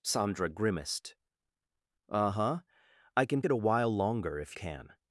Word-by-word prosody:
Sandra 100 -4 +1
grimaced. 85 -3 -2 0.9
"Uh 105 0 +2
huh. 110 - 0 0.5
I 130 +1 +6
can 140 -1 +1
it - - +3
a - - +5
while 115 +1 +3
longer 105 -5 0
if 75 - -10
can." - - -10
105 Hz, 140 wpm, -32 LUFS, 100-115 Hz, 0.9 s, I